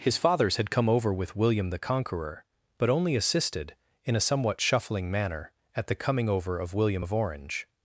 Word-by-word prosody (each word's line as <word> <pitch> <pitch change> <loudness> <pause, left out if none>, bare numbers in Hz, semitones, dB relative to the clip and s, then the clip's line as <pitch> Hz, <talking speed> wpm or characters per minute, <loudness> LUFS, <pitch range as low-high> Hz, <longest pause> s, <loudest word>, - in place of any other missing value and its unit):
His 125 -3 +3
fathers 175 -4 +3
had 110 -3 -2
come 120 -3 +3
over 115 -3 +3
with 95 -1 -5
William 105 -3 +2
the 90 - -5
Conqueror, 90 -10 -4 0.4
but 115 - +2
only 160 +3 +2
assisted, 110 -7 +1 0.3
in 120 - 0
a - - +2
somewhat 115 -3 +2
shuffling 105 -8 +1
manner, 95 -6 -3 0.2
at - - -3
the - - -1
coming 125 -4 -1
over 95 -3 -1
of 90 0 -6
William 100 -3 +1
of 90 +4 -5
Orange. 75 -11 -3
105 Hz, 190 wpm, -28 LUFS, 90-120 Hz, 0.4 s, His